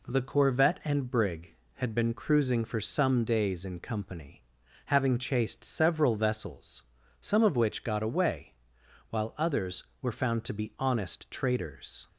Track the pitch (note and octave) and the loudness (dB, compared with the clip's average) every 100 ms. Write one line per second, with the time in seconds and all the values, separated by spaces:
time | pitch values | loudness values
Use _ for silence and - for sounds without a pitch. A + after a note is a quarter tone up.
0 | - B2+ C3 C#3+ C#3 B2+ C#3 F3 D#3 C#3+ | 0 -2 0 2 2 4 2 2 -2 -2
1 | B2+ B2 G2+ E2 E2+ _ _ - A#2+ A2+ | 0 2 2 -2 -12 _ _ -6 -2 0
2 | A#2 A#2 - D3+ C3 A#2 A2 A2+ - - | 0 -2 2 2 4 0 0 -2 -2 0
3 | C3+ B2+ A2+ A2+ G2+ F2 F#2+ F2+ - A2 | 2 2 2 2 2 -2 -6 -8 -4 -6
4 | G2 F2 C#2 - _ _ _ - - C#3 | -4 -10 -10 -20 _ _ _ -20 -2 0
5 | C3+ B2 - B2+ A2 - - - D#3+ D#3 | 2 0 0 0 0 -4 -6 2 2 4
6 | C#3 G#2+ G#2+ G#2+ F2+ C#2 - - _ _ | 2 4 0 0 -6 -10 -12 -12 _ _
7 | _ _ - G#3+ A3 C3 A2 - - G#2+ | _ _ 0 4 4 4 2 0 -4 -2
8 | G#2+ D3+ E3+ D#2 - _ _ _ _ - | 0 0 0 -2 -10 _ _ _ _ -20
9 | _ A2 A2 - E3 C3+ F#2 - - _ | _ -4 -4 -2 0 0 -2 -6 -12 _
10 | B2+ - B2+ A#2 - G#2 A2 - C3+ A#2+ | -6 -2 -2 -2 -4 -6 -6 -2 0 0
11 | F#2+ - - - C3 B2 D#2+ C2+ - - | -2 -6 -10 -4 -2 0 -4 -8 -10 -10
12 | - | -12